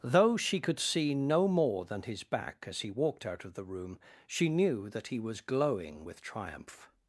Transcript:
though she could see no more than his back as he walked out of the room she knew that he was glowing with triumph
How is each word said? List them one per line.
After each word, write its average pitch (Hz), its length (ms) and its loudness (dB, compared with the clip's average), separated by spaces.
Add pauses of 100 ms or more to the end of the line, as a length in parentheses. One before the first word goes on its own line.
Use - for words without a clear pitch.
though 196 320 6
she - 240 0
could 160 200 0
see 151 340 0
no 147 340 4
more 139 380 4
than 101 160 -6
his 107 220 -6
back - 440 -4
as 95 140 -8
he 107 80 -6
walked 135 340 -2
out 90 220 -8
of 92 80 -12
the 98 100 -8
room 92 360 -8 (260)
she - 240 0
knew 156 400 2
that 107 180 -8
he 123 120 -4
was 110 220 -6
glowing 92 680 -2
with 85 160 -12
triumph - 680 -10 (180)